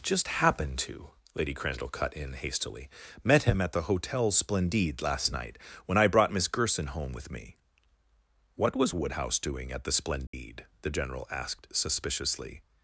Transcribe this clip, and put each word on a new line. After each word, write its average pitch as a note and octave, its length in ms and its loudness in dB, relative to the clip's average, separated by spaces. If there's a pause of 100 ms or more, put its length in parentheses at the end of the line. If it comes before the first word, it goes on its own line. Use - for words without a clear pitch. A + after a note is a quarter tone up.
"Just - 280 0
happened D2+ 500 2
to," - 320 -8 (240)
Lady C2+ 180 -2
Crandall B1 360 -4
cut - 260 -4
in C#2 180 -6
hastily. C2 560 -6 (340)
"Met C#3+ 200 8
him F#2+ 180 6
at F2 100 2
the F2 120 2
Hotel G#2+ 480 0
Splendide F2+ 680 2
last C#2+ 320 0
night A#1+ 280 -8 (260)
when F#2 120 2
I G#2+ 100 8
brought G2+ 260 6
Miss F#2 160 0
Gerson A2 380 0
home C#2 260 -6
with B1 180 -10
me." A1 280 -12 (960)
"What A#2 200 2
was - 180 4
Woodhouse C#2 440 -2
doing B1+ 340 -6
at B1 120 -8
the - 80 -2
Splendide?" B1+ 720 -4 (160)
the - 100 -4
general C2 400 -4
asked - 460 -8
suspiciously. - 840 -4 (220)